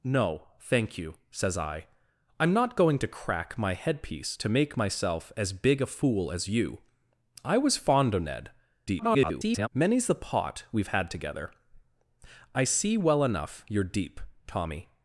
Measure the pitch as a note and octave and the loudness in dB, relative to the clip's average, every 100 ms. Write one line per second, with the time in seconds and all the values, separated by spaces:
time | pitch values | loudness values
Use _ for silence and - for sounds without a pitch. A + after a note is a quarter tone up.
0 | B2+ C3 G2 D#2 - _ - B2+ A2 - | 2 2 2 -2 -12 _ 0 0 0 -6
1 | D#2+ - _ - G2 F2 D#2 D2+ - _ | -10 -12 _ -4 -2 -2 -4 -6 -12 _
2 | _ _ _ _ E3 G#3 B3 - E3 C#3 | _ _ _ _ 2 4 2 4 4 4
3 | A2 - - F2 E2+ - G2+ F2+ - C#3+ | 0 -4 -4 -4 -4 -2 -2 0 -4 -4
4 | - D2 - - G#2+ A#2+ D3 - G2+ - | -6 -8 -8 -4 0 2 2 0 -2 0
5 | F#2+ E2 - - G2 F#2+ B2+ C#3 B2 - | -2 -2 -6 -6 -4 0 2 2 -2 0
6 | C#3+ G#2 E2 F2 F2+ A2+ E2 - _ _ | 0 2 -2 -4 -2 0 0 -6 _ _
7 | _ _ _ - B2+ G#3+ C#4+ - - C#3 | _ _ _ -12 0 2 2 0 4 4
8 | C3 G2 D#2+ A#1+ - - _ _ - F2+ | 4 2 -2 -8 -12 -20 _ _ -4 -2
9 | A3+ A3 C3 - G#3+ A#3 A2 B2+ F3 B3 | 2 4 2 0 -2 -2 -2 0 2 2
10 | A#3+ - - A2+ E2+ - - A2 G2 G2 | 2 -2 0 -2 -2 -10 -4 -2 0 -2
11 | F2+ E2+ D2+ D2 D2+ _ _ - _ _ | -2 -6 -8 -8 -10 _ _ -20 _ _
12 | _ _ - - - C3 C3 - G#3 A3 | _ _ -20 -20 -8 -2 0 0 0 2
13 | D#3+ D3 C#3 F2+ D2+ - - G#2 F#2 G#2 | 4 4 4 0 -4 -12 -2 0 0 -2
14 | D#2+ - - - - G2+ E2 D2+ - _ | -4 -8 -12 -14 -8 -4 -4 -6 -12 _